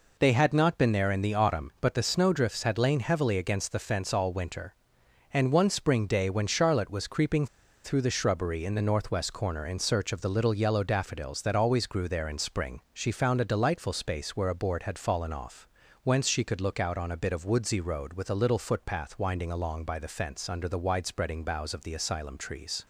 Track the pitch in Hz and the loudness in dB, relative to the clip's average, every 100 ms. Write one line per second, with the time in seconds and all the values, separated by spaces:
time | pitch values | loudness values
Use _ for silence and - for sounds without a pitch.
0 | _ _ 139 120 151 151 165 - 120 104 | _ _ 4 6 6 6 4 4 4 4
1 | 98 95 104 104 107 78 80 _ 127 - | 2 2 2 4 4 2 -6 _ 0 0
2 | - - 185 156 117 - 120 107 127 147 | 0 2 4 4 0 0 -2 2 2 2
3 | 107 165 131 98 87 98 - - - 101 | 2 2 2 2 0 -2 -2 -6 -2 -2
4 | 92 104 92 92 85 - 85 _ _ _ | 0 0 0 -2 -6 -6 -12 _ _ _
5 | _ _ _ 143 131 156 196 - - 123 | _ _ _ 0 4 4 4 2 2 2
6 | 101 104 95 98 104 - 165 139 92 101 | 2 2 2 0 -2 2 4 4 0 -6
7 | - - 156 156 147 _ _ _ - 139 | -4 -2 2 2 -2 _ _ _ -2 0
8 | 127 - 117 87 90 82 85 104 104 104 | 2 2 0 2 0 -2 -2 0 2 2
9 | - 90 - - 101 78 78 90 - 110 | 0 -2 -2 -4 -4 -2 -4 -4 0 0
10 | - 95 101 98 113 104 107 107 98 101 | 0 -4 0 2 2 2 2 2 2 0
11 | - - 69 73 107 104 117 127 - 98 | -2 -8 -8 -4 0 2 4 2 0 -2
12 | 87 85 78 76 - - 69 64 _ - | -2 -2 -2 -4 -4 -4 -4 -8 _ -4
13 | 123 - 127 127 110 104 123 175 - - | -4 0 2 2 2 2 2 0 -4 -4
14 | - 78 - - 92 87 101 87 - 87 | -4 -6 -6 -2 -2 0 -2 -2 -4 -4
15 | - 87 82 73 60 - - _ - - | -2 -2 -2 -6 -10 -16 -20 _ -20 -6
16 | 131 131 135 - 117 90 95 - 87 90 | 2 2 2 0 -2 -2 -2 0 -2 -2
17 | 87 82 98 87 90 120 110 107 87 78 | -4 -2 -2 -2 0 0 0 -2 -2 -4
18 | 69 90 - 101 117 120 - 117 - 92 | -6 -8 -4 0 2 2 0 -2 -2 -6
19 | 78 - 95 92 85 85 82 80 82 80 | -6 -4 -2 -2 -2 -2 -4 -4 -6 -6
20 | 78 - 80 69 - 90 85 90 90 92 | -8 -6 -6 -6 -8 -4 -4 -2 0 -2
21 | 90 - 98 80 80 78 76 78 85 78 | -2 -4 -4 -4 -4 -4 -6 -8 -8 -6
22 | - 80 73 67 - 71 - - | -4 -4 -6 -10 -10 -10 -8 -8